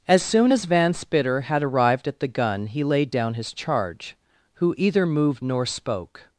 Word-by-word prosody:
As 185 0 +6
soon 225 +5 +4
as 260 -7 +3
Van 170 0 +3
Spitter 135 -6 -1
had 145 +3 -1
arrived 130 0 +2
at 145 - -6
the 140 - -1
gun 110 -5 -2
he 145 +7 -5
laid 145 0 +1
down 115 -3 -1
his 115 -2 -7
charge, - - -4 0.4
who 175 -1 0
either 195 0 +2
moved 150 -5 0
nor 130 -1 -2
spoke. - - -6
145 Hz, 190 wpm, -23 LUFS, 125-175 Hz, 0.4 s, As